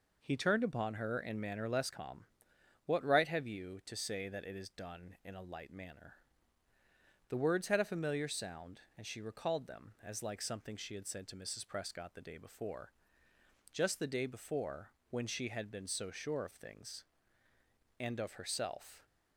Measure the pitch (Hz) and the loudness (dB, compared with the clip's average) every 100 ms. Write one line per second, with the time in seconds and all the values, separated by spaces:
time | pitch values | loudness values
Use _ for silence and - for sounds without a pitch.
0 | _ _ - 135 180 214 233 123 110 107 | _ _ 0 4 6 6 4 2 2 2
1 | 110 120 - 110 104 101 113 123 131 - | 0 0 0 -2 0 0 2 2 2 -4
2 | 71 67 - _ - _ - _ - 165 | -8 -8 -14 _ -20 _ -20 _ 4 4
3 | 135 143 156 160 123 101 92 98 - 110 | 10 8 10 2 0 -4 -4 -6 -6 -4
4 | - 98 98 98 95 98 95 - 90 87 | 0 0 0 -2 -4 -6 -6 -8 -8 -8
5 | 87 - 98 95 90 85 78 95 90 73 | -12 -12 -10 -8 -6 -8 -6 -8 -10 -10
6 | 82 - _ _ _ _ _ _ _ _ | -16 -18 _ _ _ _ _ _ _ _
7 | - _ _ 123 147 180 180 202 202 175 | -20 _ _ 4 6 6 6 4 4 2
8 | 156 143 147 - 98 82 85 95 - - | 2 2 0 -2 -4 -6 -10 -14 -18 -12
9 | 107 117 110 - 165 160 120 62 85 - | -8 -6 -6 -2 2 2 -2 -12 -12 -12
10 | - 107 110 104 - 110 - 104 - 101 | -8 -4 -2 -2 -2 -2 -4 -6 -4 -6
11 | 98 98 95 95 92 - - 101 92 - | -4 -6 -6 -8 -6 -6 -2 -2 -2 -6
12 | 87 - 82 80 - - 110 67 - _ | -8 -10 -10 -12 -14 -6 -4 -4 -10 _
13 | _ _ _ _ - _ - - 185 - | _ _ _ _ -20 _ -10 2 2 2
14 | 147 127 131 123 - 151 92 69 104 _ | 0 2 0 -4 -2 0 0 -4 -10 _
15 | _ 120 117 - 120 113 104 104 95 - | _ -2 0 -2 -2 -2 -4 -6 -4 -2
16 | 98 - 147 151 95 - 55 52 117 - | -2 -4 -2 0 -2 -6 -12 -10 -12 -12
17 | - _ _ _ _ _ _ _ _ _ | -14 _ _ _ _ _ _ _ _ _
18 | 120 113 107 - - - 104 - - - | -2 0 -2 -4 -4 0 0 -2 -10 -18
19 | - _ _ | -20 _ _